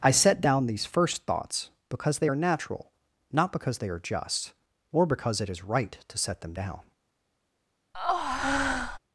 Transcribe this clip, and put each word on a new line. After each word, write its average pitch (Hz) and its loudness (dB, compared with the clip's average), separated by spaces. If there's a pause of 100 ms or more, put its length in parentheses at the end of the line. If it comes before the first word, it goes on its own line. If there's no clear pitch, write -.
I 135 8
set 190 6
down 135 4
these 110 -2
first - 0
thoughts - -2 (180)
because - -2
they 156 2
are 139 2
natural 165 -2 (400)
not 165 2
because 135 -2
they 104 -4
are 87 -4
just - -6 (400)
or 175 6
because 117 0
it 98 -4
is 90 -8
right 107 -2
to - -12
set - -4
them 82 -10
down. 87 -8 (2250)